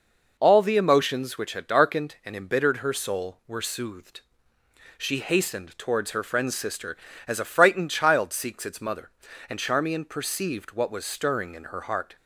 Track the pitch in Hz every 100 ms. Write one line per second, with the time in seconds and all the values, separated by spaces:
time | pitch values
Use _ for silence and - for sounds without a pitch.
0 | _ _ _ _ 151 208 202 214 180 143
1 | 139 131 131 - 107 98 85 117 151 156
2 | 147 - 104 104 95 127 143 123 135 135
3 | - 98 92 - - 113 - - 120 92
4 | - - _ _ _ _ _ _ - -
5 | - 135 - 175 - 101 85 - - 113
6 | 104 110 104 120 127 - 107 - 95 -
7 | - - - 110 107 - 180 190 165 -
8 | 156 147 95 - 123 - 107 - 110 90
9 | - _ - - - 107 - 131 160 160
10 | 151 151 131 - 196 113 - 104 120 104
11 | - - 147 127 87 82 82 92 - 104
12 | - -